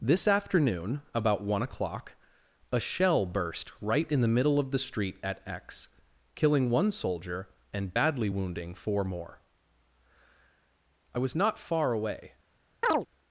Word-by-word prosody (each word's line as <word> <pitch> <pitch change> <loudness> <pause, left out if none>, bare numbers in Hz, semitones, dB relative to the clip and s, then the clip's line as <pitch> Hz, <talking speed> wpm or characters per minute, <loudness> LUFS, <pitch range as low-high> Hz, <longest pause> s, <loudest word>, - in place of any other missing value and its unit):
This 160 - +5
afternoon, 145 - +2
about 105 -3 +2
one 100 0 0
o'clock, - - -5 0.6
a 125 - +3
shell 170 - +3
burst 90 -2 -3
right 145 +10 +1
in 140 -4 +3
the 115 -1 +4
middle 145 +4 +4
of 135 -2 +1
the 135 - +1
street 105 -7 -2
at - - -5
X, - - -7 0.4
killing 145 -5 +3
one 195 - +4
soldier 90 - -4 0.2
and 100 -3 -4
badly 130 - +2
wounding 90 -3 -4
four 100 -1 -1
more. 90 -2 -8 1.7
I - - 0
was 130 0 0
not 205 +6 +2
far 160 -7 0
away. 110 -1 -4
115 Hz, 135 wpm, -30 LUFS, 95-150 Hz, 1.7 s, This